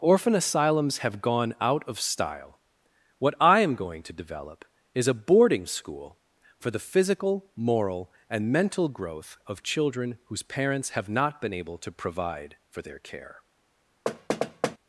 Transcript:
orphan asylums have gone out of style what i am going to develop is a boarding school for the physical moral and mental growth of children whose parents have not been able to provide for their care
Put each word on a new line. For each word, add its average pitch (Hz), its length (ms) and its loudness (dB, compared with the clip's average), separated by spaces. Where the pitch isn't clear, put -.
orphan 190 320 4
asylums 156 640 2
have 104 220 -4
gone 120 400 0
out 131 260 0
of 117 120 -10
style 73 600 -4
what 139 200 0
i 180 200 8
am 170 160 2
going 87 260 -8
to - 120 -16
develop 80 520 -12
is 123 120 2
a 135 60 2
boarding 147 540 6
school 71 500 -10
for 123 120 -4
the 107 80 -4
physical 190 760 0
moral 107 560 0
and 110 240 -2
mental 175 380 2
growth 85 560 -10
of 104 160 -10
children 123 640 -2
whose - 160 -8
parents 139 500 -2
have 104 160 -4
not 131 320 0
been 107 140 -4
able 85 240 -8
to - 160 -12
provide 82 640 -6
for - 100 -10
their 73 180 -16
care - 440 -16